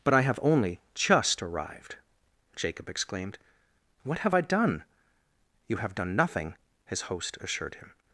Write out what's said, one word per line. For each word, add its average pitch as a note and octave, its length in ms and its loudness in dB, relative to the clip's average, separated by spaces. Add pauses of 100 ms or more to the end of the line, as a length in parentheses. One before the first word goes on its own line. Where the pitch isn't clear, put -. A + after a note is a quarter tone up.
"But C3+ 120 6
I C3 60 6
have B2+ 200 0
only B2+ 400 2 (140)
just - 480 2
arrived!" E2 540 -8 (580)
Jacob - 340 -4
exclaimed. - 480 -6 (640)
"What D3+ 180 -4
have G3 140 2
I F3+ 80 6
done?" F3+ 460 2 (840)
"You A2 100 -2
have G#2+ 180 -6
done F#2 200 -2
nothing," G#2 400 -2 (300)
his - 260 -6
host F2 300 -6
assured - 320 -6
him. - 180 -20 (220)